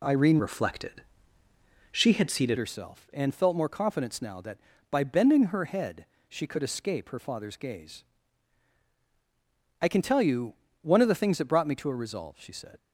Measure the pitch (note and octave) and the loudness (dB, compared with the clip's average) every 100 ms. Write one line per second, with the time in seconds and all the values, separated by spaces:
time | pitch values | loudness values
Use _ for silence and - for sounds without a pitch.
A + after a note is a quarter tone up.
0 | C#3 C#3 D3+ D#3 G#2 - G#2 - - - | 0 4 6 4 2 -2 -4 -4 -14 -16
1 | _ _ _ _ _ _ _ _ _ - | _ _ _ _ _ _ _ _ _ 2
2 | A#3 G#3 F3 - B2 A#2 A2 - F2+ - | 4 4 0 0 0 0 -4 -10 -14 -18
3 | _ C#3+ C#3 - F#3 E3+ D#3 - G#3+ E3 | _ -4 -4 2 0 2 -4 -2 -4 -2
4 | A#2+ - A2 F#2+ G2+ G2+ _ _ _ C#3+ | -6 -8 -10 -10 -14 -16 _ _ _ -2
5 | C#3 E3 B3+ D4+ G3+ F#3+ E3+ F#3+ B2 D#2+ | 2 4 6 6 4 0 -4 -4 -6 -10
6 | - _ _ - D3+ - C3+ - G3+ D3+ | -20 _ _ -10 -6 -4 -4 -4 -6 -6
7 | - B2 - A#2 G#2 - C3+ G2 D#2 - | -8 -12 -8 -8 -10 -10 -12 -12 -14 -20
8 | _ _ _ _ _ _ _ _ _ _ | _ _ _ _ _ _ _ _ _ _
9 | _ _ _ _ _ _ _ _ E3+ G3+ | _ _ _ _ _ _ _ _ 0 0
10 | - C#4 F#3 B2 A#2+ - _ _ D#3 G3 | 2 2 2 0 -4 -12 _ _ 2 4
11 | A#3+ - G#3 E3+ C3+ D#3+ D3+ C3+ D3 B2+ | 4 2 0 0 2 0 0 -4 -4 -6
12 | A2+ G#2+ D#2+ - - - - - _ | -8 -10 -12 -18 -18 -18 -18 -20 _